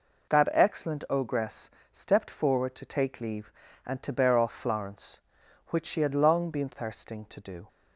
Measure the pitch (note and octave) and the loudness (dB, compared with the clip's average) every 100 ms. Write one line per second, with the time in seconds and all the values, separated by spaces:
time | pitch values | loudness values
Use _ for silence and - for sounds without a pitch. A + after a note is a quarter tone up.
0 | _ _ _ D3+ D3 - F#3+ - E3 D3+ | _ _ _ 4 4 4 4 4 -4 -6
1 | - C#3 A#2+ A#2+ G#2+ - - _ _ - | -2 -2 0 -2 -2 -4 -6 _ _ -12
2 | - G#3 - - D3 C3 B2+ - - - | 0 0 0 -2 2 2 0 -6 -6 -2
3 | C3+ - A2+ G#2+ G#2+ _ - - - C3 | -2 -2 -6 -6 -8 _ -20 -16 -8 -4
4 | - B2+ B2+ B2 A#2 - A#2+ G#2+ G2 G2 | -4 2 4 4 2 -2 -4 -2 -4 -10
5 | - - _ _ _ _ _ E3 - E3 | -12 -12 _ _ _ _ _ -2 -2 0
6 | D3 C#3+ D3+ E3+ E3+ D3+ C#3 - A2+ - | 0 4 4 4 0 -4 -4 -4 -8 -6
7 | - G#2+ G#2+ - G2 F2+ G#2 _ _ | -8 -10 -10 -10 -10 -12 -14 _ _